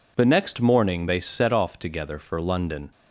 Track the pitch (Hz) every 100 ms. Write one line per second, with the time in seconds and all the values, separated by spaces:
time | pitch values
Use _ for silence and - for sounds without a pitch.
0 | _ - 123 170 196 - 120 123 101 87
1 | 85 90 - - 117 117 90 - 87 78
2 | 76 76 - 82 85 90 87 73 71 _
3 | _